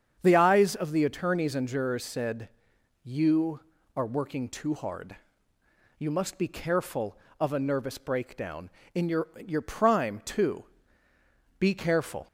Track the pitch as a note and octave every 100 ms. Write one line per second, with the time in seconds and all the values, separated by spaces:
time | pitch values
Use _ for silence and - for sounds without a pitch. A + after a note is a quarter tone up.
0 | _ _ F#3 F3 F3 G3+ G3+ G#3 D#3+ D#3
1 | D3 - F3+ F3 D3+ C3+ B2+ C3+ C3 B2
2 | - C3 A#2 A2+ G#2+ _ _ _ _ _
3 | B2+ C3+ D#3 D#3+ D#3+ D3+ _ _ _ -
4 | A#2 C3+ C3+ C#3+ A#2+ - D3+ D3+ G#2+ F2+
5 | F2+ - _ _ _ _ _ _ _ _
6 | D3+ D#3 F#3+ - F3+ - D#3+ F3+ - C3+
7 | G#2+ - _ _ D3 C#3+ C3+ C#3 B2+ -
8 | - B2+ - - G2 D#2 F2+ _ - F3
9 | E3+ E3 D#3+ - G3 D#3 - - A3 G#3+
10 | A#2 G2+ - - E3+ F2 - _ _ _
11 | _ _ _ _ _ _ F#3+ F#3+ E3+ E3
12 | - - -